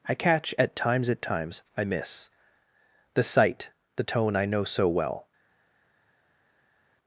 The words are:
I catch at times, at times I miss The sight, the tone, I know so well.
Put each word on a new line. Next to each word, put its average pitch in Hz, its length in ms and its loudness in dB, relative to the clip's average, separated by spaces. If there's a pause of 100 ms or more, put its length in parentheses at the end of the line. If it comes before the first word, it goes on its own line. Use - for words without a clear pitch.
I 131 80 0
catch 165 420 0
at 131 200 2
times, 120 320 0
at 117 120 -2
times 85 400 -6 (140)
I 107 80 -2
miss - 460 -4 (840)
The 120 80 4
sight, - 480 2 (260)
the 123 60 -4
tone, 110 340 0
I 98 80 0
know 104 180 0
so 98 240 0
well. 82 400 -2 (1800)